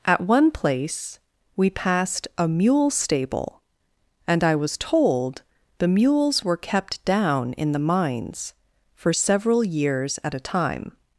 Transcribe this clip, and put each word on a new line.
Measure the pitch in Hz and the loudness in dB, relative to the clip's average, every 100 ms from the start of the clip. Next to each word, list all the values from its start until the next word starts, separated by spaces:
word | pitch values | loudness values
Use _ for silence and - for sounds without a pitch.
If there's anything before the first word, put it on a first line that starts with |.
At | - 180 | 2 0
one | 180 247 311 | 2 4 4
place | - 151 127 151 - - - _ _ _ | 2 -2 -2 -4 -8 -12 -16 _ _ _
we | - 190 | -2 0
passed | - 190 180 185 - - - | 0 -2 -2 -2 -6 -8 -2
a | 165 | 0
mule | 165 214 285 285 | 2 4 4 2
stable, | - - 143 131 - - _ _ _ _ _ _ _ - | 0 -2 -2 -2 -6 -6 _ _ _ _ _ _ _ -2
and | 170 | 2
I | 165 | 2
was | 156 147 - | 2 -2 -4
told | - 330 254 127 127 131 _ _ _ _ | 0 2 4 2 -2 -8 _ _ _ _
the | 175 | 2
mules | 190 254 294 294 - | 4 4 4 2 0
were | 180 170 | -2 -4
kept | - 196 - - | -2 -4 -2 -6
down | - 196 185 139 120 | -2 0 2 0 -2
in | - 151 | -2 -2
the | 147 | 0
mines | 151 185 160 120 - - - _ _ _ _ | 0 0 0 -4 -8 -12 -14 _ _ _ _
for | _ 175 | _ -2
several | 165 - 202 226 233 | 0 0 0 2 0
years | 214 156 143 135 139 - | 0 0 0 0 -4 -6
at | 151 | -6
a | 139 | -6
time. | - - 151 67 - _ _ | -4 -2 -2 -4 -10 _ _